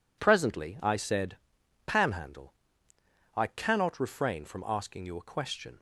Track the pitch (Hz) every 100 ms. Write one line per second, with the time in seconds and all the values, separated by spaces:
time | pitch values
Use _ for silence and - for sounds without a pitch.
0 | _ _ - 214 123 - 76 120 104 107
1 | - 101 95 - _ _ _ _ - 214
2 | 180 92 71 69 67 _ _ _ _ _
3 | _ _ _ - 110 - - 220 180 -
4 | 127 - 135 82 76 98 101 107 - 92
5 | 90 87 - - 135 - 117 123